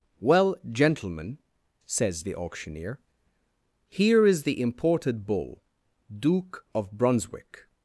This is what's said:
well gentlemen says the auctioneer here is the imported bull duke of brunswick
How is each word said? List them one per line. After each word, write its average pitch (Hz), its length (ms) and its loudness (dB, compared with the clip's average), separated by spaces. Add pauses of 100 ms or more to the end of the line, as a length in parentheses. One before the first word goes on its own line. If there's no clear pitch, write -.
(180)
well 185 360 4 (140)
gentlemen 113 680 -2 (460)
says 90 380 -4
the 95 120 -8
auctioneer 85 640 -10 (880)
here 214 380 4
is 175 160 4
the 123 180 -2
imported 123 640 0
bull 90 380 -4 (540)
duke 175 580 0
of 104 180 -4
brunswick 120 760 -2 (200)